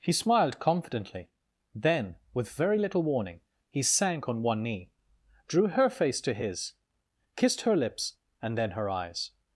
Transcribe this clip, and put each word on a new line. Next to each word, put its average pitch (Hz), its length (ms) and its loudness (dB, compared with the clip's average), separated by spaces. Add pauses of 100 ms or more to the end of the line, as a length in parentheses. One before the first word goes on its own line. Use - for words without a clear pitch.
He - 100 0
smiled 196 480 2
confidently. 123 680 -2 (440)
Then, 110 440 -2 (160)
with 120 180 -2
very 202 260 0
little 196 260 0
warning, 110 360 -2 (300)
he 139 140 -2
sank 170 440 0
on 117 140 -2
one 113 220 2
knee, 107 260 -4 (580)
drew 190 200 2
her 254 220 2
face 143 320 0
to 131 120 -2
his, 98 400 -6 (600)
kissed 247 260 2
her 214 160 2
lips - 400 -2 (240)
and 113 160 -4
then 113 140 0
her 101 180 -4
eyes. 90 420 -6 (240)